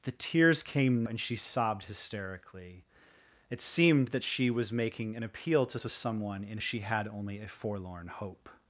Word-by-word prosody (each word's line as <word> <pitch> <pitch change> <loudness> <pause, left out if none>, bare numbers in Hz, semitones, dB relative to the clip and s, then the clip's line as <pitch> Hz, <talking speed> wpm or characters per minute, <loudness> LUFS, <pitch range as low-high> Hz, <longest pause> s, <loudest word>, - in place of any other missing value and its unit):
The 130 - -5
tears 165 +4 +5
came 130 -5 +2
and 115 0 -6
she 120 - -2
sobbed 110 -2 -1
hysterically. 95 -3 -10 0.6
It - - -7
seemed 155 -7 +5
that 130 +1 -2
she 125 -2 +2
was 120 -2 -1
making 115 -1 -3
an 115 - -6
appeal 130 - +1
to 120 - -7
to 115 -1 -5
someone 105 -4 -3
in 110 +1 -10
she 115 +2 -2
had 105 0 -2
only 100 -1 -9
a 110 - -11
forlorn 95 -4 -8
hope. 95 0 -12
110 Hz, 170 wpm, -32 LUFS, 100-120 Hz, 0.6 s, tears